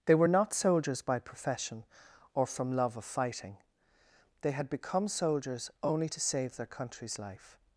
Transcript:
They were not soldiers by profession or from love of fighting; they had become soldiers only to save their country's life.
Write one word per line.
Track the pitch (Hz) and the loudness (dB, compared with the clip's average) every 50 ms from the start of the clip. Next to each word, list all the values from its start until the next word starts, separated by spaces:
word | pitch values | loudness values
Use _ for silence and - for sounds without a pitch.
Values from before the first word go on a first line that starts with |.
| _ | _
They | - 160 | 8 8
were | 160 170 | 8 8
not | 170 175 190 214 - - | 6 6 4 4 2 -2
soldiers | - - 196 180 165 147 147 131 - | 2 4 4 4 4 2 0 -4 -4
by | - - 127 120 | -2 -2 -2 -2
profession | - - - - - 147 127 - - - 117 110 110 _ _ - - - - - - _ _ | -4 -10 -18 -6 -4 -4 -2 -2 -6 -10 -10 -12 -14 _ _ -20 -20 -20 -20 -20 -20 _ _
or | 139 131 | 0 0
from | - - - 127 127 | 0 0 -4 -2 -2
love | 127 127 123 120 113 | 2 0 0 0 -2
of | 113 104 | -6 -12
fighting; | - - 135 127 123 113 - - 98 101 - _ _ _ _ _ _ _ _ _ _ _ _ _ _ _ _ | -6 -2 -2 -2 -2 -4 -8 -12 -12 -14 -16 _ _ _ _ _ _ _ _ _ _ _ _ _ _ _ _
they | - 151 | -4 -2
had | 135 139 147 127 | -2 -2 -4 -4
become | 151 135 - - - 185 208 208 | -6 -8 -6 -2 0 0 0 0
soldiers | - - 180 160 151 143 127 135 127 120 - - _ _ - | -2 0 0 2 0 0 -2 -4 -6 -6 -8 -12 _ _ -2
only | - 156 160 160 | 0 0 0 -2
to | 156 - - | -4 -4 -4
save | - - - 135 131 123 - | -4 -2 0 -2 -2 -4 -6
their | - 117 - | -8 -10 -10
country's | - - 131 117 - - 117 107 - | -8 -8 -8 -8 -8 -12 -10 -10 -8
life. | - 104 101 95 - - - - _ _ _ _ | -8 -8 -10 -12 -14 -18 -20 -20 _ _ _ _